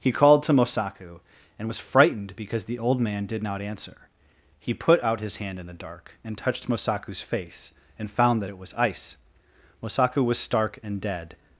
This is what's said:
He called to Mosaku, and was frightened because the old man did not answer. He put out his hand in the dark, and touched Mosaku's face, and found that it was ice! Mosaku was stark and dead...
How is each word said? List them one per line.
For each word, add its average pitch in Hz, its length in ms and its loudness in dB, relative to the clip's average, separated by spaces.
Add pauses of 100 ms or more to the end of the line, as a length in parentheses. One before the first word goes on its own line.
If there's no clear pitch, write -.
He 131 100 4
called 147 320 8
to 156 100 2
Mosaku, 98 640 0 (400)
and 110 100 -4
was 110 120 -4
frightened 117 580 4
because 107 280 -6
the 117 140 -6
old 123 220 0
man 104 260 -2
did 107 160 -4
not 101 180 -4
answer. 101 360 -8 (640)
He 120 120 -4
put 160 300 4
out 113 160 0
his 107 180 -6
hand 98 220 -6
in 87 80 -10
the 87 60 -14
dark, 85 400 -14 (120)
and 110 140 -8
touched - 300 -4
Mosaku's 107 520 -2
face, - 520 -8 (260)
and 107 100 -6
found 120 320 2
that 98 100 -4
it 98 100 -12
was 92 180 -14
ice! 113 400 -2 (640)
Mosaku 127 400 2
was 120 160 2
stark 110 460 0
and 101 160 -4
dead... 90 360 -6 (240)